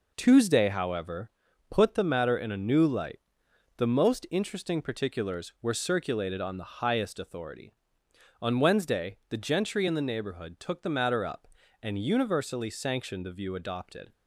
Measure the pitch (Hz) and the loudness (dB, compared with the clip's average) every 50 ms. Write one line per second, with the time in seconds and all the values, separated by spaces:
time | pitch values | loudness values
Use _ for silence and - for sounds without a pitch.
0 | _ _ _ - - 247 254 277 233 185 151 120 104 101 101 98 92 90 87 85 | _ _ _ 0 6 8 10 10 10 8 6 6 6 4 2 0 -2 -2 -2 -4
1 | 82 85 85 87 113 - _ _ _ _ _ _ _ _ - - 214 220 _ - | -4 -6 -8 -8 -10 -12 _ _ _ _ _ _ _ _ 4 4 4 6 _ 0
2 | 202 165 135 127 123 123 120 87 - 110 104 98 98 107 135 156 165 151 127 104 | 2 2 2 4 4 2 2 0 0 -4 -4 -4 0 2 4 4 4 4 2 -2
3 | 82 71 - _ _ _ _ _ _ _ _ _ _ _ _ - 120 117 120 135 | -4 -6 -10 _ _ _ _ _ _ _ _ _ _ _ _ -2 0 2 4 4
4 | 160 226 254 - - - 160 185 208 - - 185 - - 175 156 - - 123 - | 4 4 2 0 -6 -4 -4 -4 -2 -4 -8 -10 -6 -4 -4 -4 -4 -6 -6 -4
5 | 139 131 - 123 104 98 90 87 85 - _ _ - 117 113 - - - 180 175 | -4 -4 -2 -4 -4 -4 -4 -6 -8 -12 _ _ -4 -2 -2 -2 -2 -2 -2 -2
6 | - - 123 107 98 95 95 95 92 92 95 92 87 - - - 120 120 120 117 | -2 -2 -2 -2 -2 -2 -4 -4 -4 -6 -6 -8 -10 -12 -10 -4 -2 0 0 0
7 | 104 - - - 87 _ - 87 82 78 65 - - - _ _ _ _ _ _ | -2 -4 -6 -12 -12 _ -10 -12 -10 -10 -12 -16 -18 -20 _ _ _ _ _ _
8 | _ _ _ _ - _ _ _ - 117 120 123 139 165 202 220 175 - 120 92 | _ _ _ _ -20 _ _ _ -2 0 2 4 4 4 4 2 2 0 -2 -2
9 | 85 98 101 _ _ _ - 110 104 - 147 185 220 - - 214 190 180 165 151 | -2 -8 -12 _ _ _ -8 -8 -2 -2 0 0 0 -2 -2 -2 0 0 0 0
10 | 143 131 117 113 104 101 87 90 85 85 87 _ - - 175 _ _ 190 151 131 | -2 -2 -4 -4 -6 -6 -10 -10 -12 -14 -14 _ -8 -8 -8 _ _ -4 0 2
11 | 123 123 123 113 98 82 - - _ - - _ _ _ _ _ - 110 101 101 | 2 2 2 0 -2 -4 -6 -10 _ -20 -20 _ _ _ _ _ -8 -6 -4 -4
12 | 101 139 214 254 269 220 185 139 135 - - 123 117 110 - - - 135 127 127 | 0 0 0 0 2 0 0 -2 -2 -4 -6 -4 -4 -6 -6 -6 -4 -4 -4 -4
13 | - - 101 92 90 92 90 92 98 95 92 92 87 98 90 90 - _ - - | -4 -6 -8 -8 -8 -8 -8 -6 -6 -6 -6 -6 -6 -6 -8 -8 -10 _ -16 -18
14 | 50 - _ _ _ | -18 -18 _ _ _